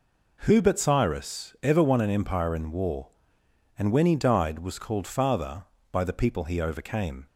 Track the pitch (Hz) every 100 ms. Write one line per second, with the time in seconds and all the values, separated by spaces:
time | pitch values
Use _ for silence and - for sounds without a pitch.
0 | _ _ _ _ - 220 196 185 - 143
1 | 98 71 - - - _ 131 156 143 127
2 | 104 101 - 92 85 82 78 85 95 69
3 | - _ _ _ _ _ _ - 101 123
4 | 175 151 131 110 80 78 90 - - 107
5 | 87 - 135 110 69 82 - _ _ 92
6 | 90 - 120 95 82 87 80 78 - 110
7 | 90 67 69